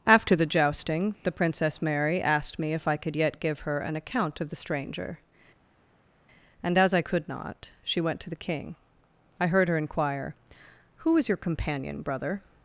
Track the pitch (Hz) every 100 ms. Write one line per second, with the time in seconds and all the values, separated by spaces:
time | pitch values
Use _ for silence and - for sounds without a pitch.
0 | - 226 - 170 160 160 147 147 - 160
1 | 202 202 185 - 170 - 156 - 156 147
2 | 151 175 - 151 - - 156 160 - 151
3 | 165 147 156 - 160 147 - 147 139 156
4 | - 254 165 - 151 160 - 147 139 156
5 | 180 165 _ _ - _ _ _ _ _
6 | _ _ _ - - _ 175 175 190 180
7 | - 175 156 131 - - - - - -
8 | 165 - - 165 - 147 - 170 _ _
9 | _ _ _ _ 175 190 180 160 151 -
10 | 147 139 135 - _ - - - _ _
11 | 320 330 247 185 175 160 - 143 143 143
12 | - 131 139 196 - _